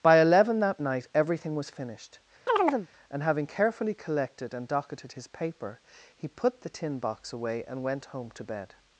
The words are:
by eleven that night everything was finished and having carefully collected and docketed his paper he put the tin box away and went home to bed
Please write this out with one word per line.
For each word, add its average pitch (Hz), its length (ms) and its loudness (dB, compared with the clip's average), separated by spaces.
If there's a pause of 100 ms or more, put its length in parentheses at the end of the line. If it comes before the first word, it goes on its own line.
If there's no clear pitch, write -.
by 160 160 10
eleven 202 400 6
that 196 200 0
night 131 340 -2
everything 156 420 0
was 147 140 -6
finished - 500 -12 (920)
and 143 100 -6
having 151 240 0
carefully 214 500 -2
collected 135 600 -6
and 123 120 -10
docketed 143 460 -6
his - 160 -14
paper 120 540 -10 (340)
he 156 120 -10
put - 340 -4
the 175 80 -10
tin 147 280 -6
box 117 360 -6
away 117 320 -4
and 131 180 -10
went 135 220 -6
home 120 260 -12
to - 120 -14
bed 101 320 -10 (240)